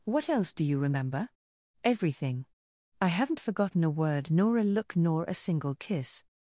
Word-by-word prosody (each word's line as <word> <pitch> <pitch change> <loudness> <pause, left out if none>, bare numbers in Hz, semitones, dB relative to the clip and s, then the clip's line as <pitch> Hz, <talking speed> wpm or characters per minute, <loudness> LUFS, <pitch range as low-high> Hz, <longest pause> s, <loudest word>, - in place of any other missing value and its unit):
"What 300 +9 -1
else 235 - +1
do 160 - -1
you 145 -1 +1
remember?" 140 - -1 0.5
"Everything. 145 - 0 0.6
I 190 - +5
haven't 270 - +1
forgotten 200 -5 0
a 160 - +3
word 150 -1 -1
nor 205 +8 +5
a 225 - +3
look 210 0 0
nor 170 -1 +2
a - - -4
single 150 -7 0
kiss. 150 - -4
170 Hz, 170 wpm, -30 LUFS, 145-215 Hz, 0.6 s, I